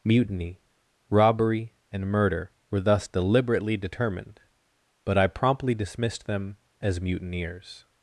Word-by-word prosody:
Mutiny, 100 -6 +1 0.5
robbery, 110 +1 +4 0.2
and 95 -1 -5
murder 105 -1 +1 0.2
were 100 - 0
thus 105 0 +3
deliberately 110 +3 +2
determined, 100 0 -5 0.6
but 100 - 0
I 95 0 +7
promptly 130 +4 +1
dismissed 105 +1 -4
them 100 -1 -5 0.2
as 95 -4 -2
mutineers. 90 -1 -6
100 Hz, 110 wpm, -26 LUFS, 95-110 Hz, 0.6 s, I